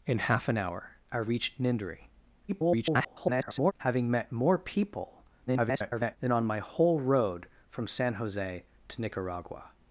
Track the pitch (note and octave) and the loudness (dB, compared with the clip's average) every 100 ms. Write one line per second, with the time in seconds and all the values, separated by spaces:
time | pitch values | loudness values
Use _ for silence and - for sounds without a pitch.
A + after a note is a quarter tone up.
0 | - A#2 - A2+ - A2+ F#2 F2+ - - | 0 0 4 2 2 0 -2 -6 -12 -20
1 | _ A#2+ A2 A#2+ - - B2+ A#2+ F#2 D#2+ | _ -4 0 -2 -2 0 0 0 -4 -8
2 | - - - _ - G3 E3 F3 - D3 | -18 -20 -20 _ -8 0 2 2 4 2
3 | - - F3+ B2+ - - C#3 - C3 B2 | 0 -4 -2 0 -2 0 0 2 0 2
4 | A#2+ A#2+ - A#2 C#3 F#3 - G3+ - - | 2 0 0 0 2 2 0 -2 -2 -4
5 | F2 - - _ - B2+ A2+ C3+ G2 A#2 | -10 -16 -20 _ -2 0 2 0 -2 -2
6 | A2+ - B2 A#2 A2+ G#2+ - - E3+ D#3+ | -2 -2 0 2 2 -2 -4 2 4 4
7 | B2+ C3+ G#2+ F2 - - _ - A2+ - | 2 4 2 -2 -12 -20 _ -6 -4 0
8 | B2 G#2 A2 G2+ F#2+ F2+ - _ - - | 0 0 -4 -4 -6 -8 -14 _ -14 -6
9 | A2 G2 F#2 F2 E2+ - - _ _ | -6 -4 -6 -8 -10 -16 -16 _ _